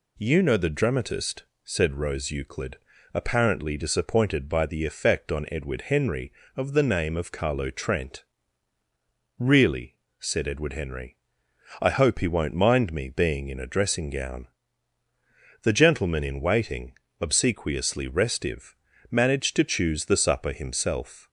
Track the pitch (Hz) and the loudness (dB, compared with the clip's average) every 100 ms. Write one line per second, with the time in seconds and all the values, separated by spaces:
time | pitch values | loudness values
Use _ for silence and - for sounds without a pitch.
0 | _ - 104 165 180 107 85 73 110 131 | _ -6 2 4 4 4 2 2 2 2
1 | - - - - _ _ - - 87 69 | -2 -6 -6 -10 _ _ -10 0 0 2
2 | 73 69 71 73 69 - 67 - _ _ | -2 -2 -4 -6 -8 -8 -10 -12 _ _
3 | _ - - 120 117 90 78 73 80 - | _ -4 0 2 2 2 -2 -4 -2 -2
4 | - 113 104 78 69 82 78 78 78 - | 2 2 2 -2 -2 0 0 -2 -4 2
5 | 120 87 - 76 76 78 69 64 - 143 | 2 2 0 -4 -4 -6 -6 -8 0 0
6 | 131 69 64 _ - - 135 147 143 90 | 0 -2 -8 _ -14 -8 -2 2 2 2
7 | 78 82 87 - 80 69 67 - - 90 | 2 -2 -4 -4 -4 -2 -4 -4 -2 -2
8 | 65 - _ _ _ _ _ _ _ _ | -4 -14 _ _ _ _ _ _ _ _
9 | _ _ _ _ 123 143 107 65 60 _ | _ _ _ _ 6 6 6 2 -8 _
10 | _ _ - - 71 69 73 76 67 64 | _ _ -6 -4 -4 -4 -6 -6 -8 -10
11 | 64 _ _ _ _ _ - - 92 - | -12 _ _ _ _ _ -20 -2 0 4
12 | 135 - 90 82 76 78 107 127 104 78 | 2 4 -2 0 -2 2 4 4 2 -4
13 | 65 - 85 71 69 65 65 95 101 - | -6 0 0 0 -6 -8 -6 -2 -2 -2
14 | 76 67 65 64 65 _ _ _ _ _ | -4 -6 -8 -10 -14 _ _ _ _ _
15 | _ _ _ _ _ _ 117 104 160 151 | _ _ _ _ _ _ 0 6 6 6
16 | 92 80 69 69 80 113 107 64 65 _ | 0 0 -2 -2 0 0 -2 -8 -10 _
17 | _ _ 80 - 127 107 - 69 - - | _ _ -2 2 0 0 -4 -4 -4 -4
18 | 67 71 113 - - 57 - _ _ _ | -4 0 0 0 -6 -8 -16 _ _ _
19 | _ 120 127 139 - - 160 - 82 76 | _ 0 2 2 0 0 0 0 0 0
20 | - 98 - 69 71 69 65 - 92 69 | 0 2 4 0 -2 -6 -6 -4 -4 -4
21 | 60 - _ | -8 -18 _